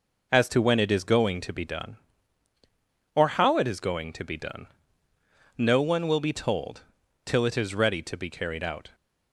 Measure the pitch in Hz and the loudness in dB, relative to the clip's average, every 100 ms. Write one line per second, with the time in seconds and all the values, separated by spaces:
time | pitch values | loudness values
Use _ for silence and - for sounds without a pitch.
0 | _ _ _ 131 120 127 117 117 104 101 | _ _ _ 2 4 2 4 2 2 0
1 | - 113 110 90 - 85 82 78 - 107 | 4 2 2 -2 -8 -8 -8 -8 -10 -16
2 | _ _ _ _ _ _ _ _ _ _ | _ _ _ _ _ _ _ _ _ _
3 | _ 151 151 - 208 320 131 95 98 85 | _ 2 4 4 2 4 0 -2 -4 -4
4 | 80 - 85 80 - - - _ _ _ | -6 -10 -8 -8 -10 -12 -18 _ _ _
5 | _ _ _ _ _ - 117 127 147 170 | _ _ _ _ _ -2 2 4 2 0
6 | 170 156 151 151 - 95 - - _ _ | 0 0 0 -2 -2 -2 -4 -14 _ _
7 | _ _ - 127 120 120 101 98 110 90 | _ _ -2 0 0 -2 -4 0 0 0
8 | - 85 90 - 87 80 85 76 - _ | -8 -10 -10 -8 -6 -4 -6 -8 -12 _
9 | _ _ _ | _ _ _